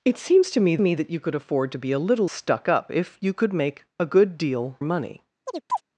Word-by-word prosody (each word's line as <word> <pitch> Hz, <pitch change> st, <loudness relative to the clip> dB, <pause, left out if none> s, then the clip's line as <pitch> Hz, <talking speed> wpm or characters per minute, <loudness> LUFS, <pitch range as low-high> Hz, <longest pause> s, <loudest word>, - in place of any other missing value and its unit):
It 250 Hz, -2 st, +2 dB
seems 370 Hz, +1 st, +5 dB
to 260 Hz, -, +1 dB
me 180 Hz, -6 st, +4 dB
me 185 Hz, -4 st, +3 dB
that 160 Hz, 0 st, -5 dB
you 165 Hz, -2 st, -4 dB
could 160 Hz, 0 st, -4 dB
afford 140 Hz, -2 st, -2 dB
to 140 Hz, -, -8 dB
be 130 Hz, +1 st, -3 dB
a 140 Hz, -, 0 dB
little 205 Hz, -, +2 dB
stuck -, -, -3 dB
up -, -, +1 dB
if 170 Hz, +2 st, -3 dB
you 195 Hz, 0 st, -1 dB
could 225 Hz, +1 st, -1 dB
make 145 Hz, -4 st, -3 dB
a 175 Hz, -, 0 dB
good 190 Hz, +1 st, +4 dB
deal 130 Hz, -4 st, -3 dB
money." 175 Hz, +4 st, -4 dB
170 Hz, 230 wpm, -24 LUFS, 145-195 Hz, -, seems